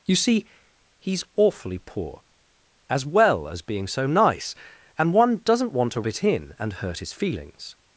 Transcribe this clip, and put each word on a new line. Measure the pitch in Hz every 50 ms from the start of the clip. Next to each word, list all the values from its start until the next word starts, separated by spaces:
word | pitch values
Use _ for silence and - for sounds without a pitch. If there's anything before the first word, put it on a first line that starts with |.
| _
You | - 185
see, | 180 - 247 233 214 - _ _ _ _ _ _ _ _ _ _ _
he's | - 185 190 175 - _ _
awfully | - 208 202 - - - 98 90 90
poor, | _ - - 104 87 73 - - _ _ _ _ _ _ _ _ _ _ _ _ _ -
as | 127 139 131
well | 147 160 185 220 202 127 85 73
as | 73 85 87
being | - - 107 98 98
so | 95 - 131 135
nice, | 135 156 190 226 165 101 - - - - - - - - _ _ _ _
and | - 160 170 175
one | 214 233 247 233 196 _
doesn't | 226 233 240 262 233 156
want | 123 123 120 -
to | 120 107
it | 113 104 - -
in | 208 175 92 76 71 - -
and | 104 110 98
hurt | - - 92 85 -
his | 95 -
feelings." | - - 202 190 127 82 71 - _ - - - - _ _ _ _